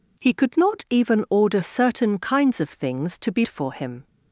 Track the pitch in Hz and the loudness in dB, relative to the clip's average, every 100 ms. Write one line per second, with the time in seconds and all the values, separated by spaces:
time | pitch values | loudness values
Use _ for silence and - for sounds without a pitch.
0 | _ _ 254 - 254 - 370 440 - 240 | _ _ 0 2 0 2 2 0 -2 0
1 | 240 220 - 202 208 196 - - 247 - | 2 0 2 2 2 0 -2 0 0 2
2 | 220 202 - 269 277 - 151 - 135 127 | -2 -2 -2 2 2 0 -6 -4 -6 -4
3 | 165 - - 196 226 - 135 - 131 123 | -6 -4 -4 -2 -2 -4 -8 -6 -10 -10
4 | - _ _ | -18 _ _